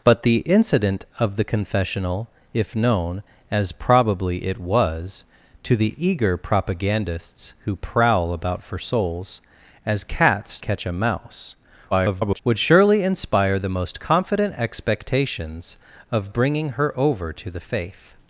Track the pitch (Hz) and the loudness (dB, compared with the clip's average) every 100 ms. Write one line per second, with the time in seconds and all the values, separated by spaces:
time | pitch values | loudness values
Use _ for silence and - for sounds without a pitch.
0 | - 117 120 113 - 202 220 123 101 95 | 6 4 4 2 4 4 4 2 2 -2
1 | - - 113 98 104 107 101 101 92 - | -6 -2 -2 0 -2 -2 0 -2 -2 -2
2 | 92 92 117 _ _ 120 104 113 120 101 | -2 -4 -6 _ _ -4 -2 0 2 2
3 | 85 92 - _ _ 104 98 - - 127 | 0 -6 -10 _ _ -2 -2 -4 4 4
4 | 113 92 92 90 92 95 87 110 92 80 | 4 0 0 -2 -2 -4 0 2 2 -2
5 | 92 - - _ _ - - 117 110 - | -8 -12 -16 _ _ -16 -2 0 0 0
6 | 175 170 107 87 - 101 - 87 98 107 | -2 0 0 0 0 0 0 -4 -2 -2
7 | 87 85 - - - - - 98 - 117 | -2 -6 -10 -12 -14 -8 -6 -6 -2 2
8 | 117 101 85 87 90 92 - - - 120 | 4 4 2 -2 -4 -6 -8 -8 -2 0
9 | 90 85 92 - _ _ - _ - 104 | 0 -4 -8 -14 _ _ -20 _ -4 -2
10 | - - 160 101 - - - 101 92 87 | -2 2 2 2 -6 -8 -4 -4 -4 -2
11 | 113 95 - - - - _ - - 95 | -2 -2 -8 -12 -12 -14 _ -20 -2 2
12 | 95 95 104 98 123 113 - 170 202 208 | 2 0 -2 0 0 0 6 6 6 4
13 | 190 185 - 101 98 98 92 92 87 - | 2 -2 0 2 2 0 -2 -2 -4 -8
14 | - 165 185 208 208 - - - - 107 | 0 0 0 -2 -2 -2 -6 -2 -2 -2
15 | - 131 139 - 80 82 - - - - | -2 -2 -2 -4 -8 -8 -12 -14 -20 -20
16 | - 117 98 113 135 151 156 113 147 - | -4 -4 -2 0 0 0 -4 -2 -2 0
17 | 147 110 82 78 92 85 - 110 90 - | 0 0 -6 -8 -10 -10 -6 -6 -6 -12
18 | - - | -20 -20